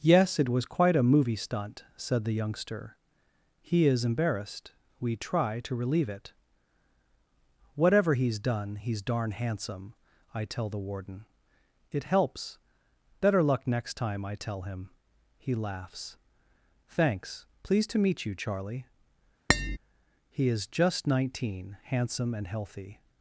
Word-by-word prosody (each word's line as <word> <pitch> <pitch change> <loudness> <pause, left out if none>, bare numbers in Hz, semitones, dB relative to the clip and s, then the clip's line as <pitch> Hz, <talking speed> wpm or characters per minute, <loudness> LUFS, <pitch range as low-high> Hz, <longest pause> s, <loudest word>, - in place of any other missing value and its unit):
"Yes, 180 +2 +8
it 140 -4 +4
was 125 0 +1
quite 180 +5 +4
a 155 - +5
movie 125 -2 +6
stunt," 105 0 -6
said 120 -4 -1
the 115 - 0
youngster. 110 -1 -5 0.6
He 175 -2 +3
is 130 -4 +4
embarrassed. 120 -4 -1 0.3
We 120 -2 -1
try 110 +1 -1
to 125 +1 -5
relieve 135 +5 +1
it. 100 -1 -11 1.4
"Whatever 175 0 +6
he's 120 -4 0
done, 105 -3 -3
he's 105 0 -4
darn 115 -1 -1
handsome," 105 -2 -6 0.4
I 110 -1 -4
tell 115 -2 -4
the 105 0 -6
warden. 100 +1 -9 0.7
It 145 -2 -3
helps. 190 0 0 0.6
"Better 195 -2 +6
luck 140 -4 +2
next 120 -2 -1
time," 100 -4 -4
I 100 +1 -6
tell 100 -2 -7
him. 95 -1 -10 0.5
He 130 - -4
laughs. 95 -6 -6 0.7
"Thanks. 140 - -1 0.2
Pleased 210 +3 +2
to 225 - +1
meet 195 -8 +2
you, 105 -3 -4
Charlie." 105 +7 -6 1.4
He 135 -2 0
is 110 -5 0
just 170 - +2
nineteen, 120 -8 -2
handsome 120 -1 -1
and 105 -3 -6
healthy. 100 -1 -9
115 Hz, 135 wpm, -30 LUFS, 105-140 Hz, 1.4 s, Yes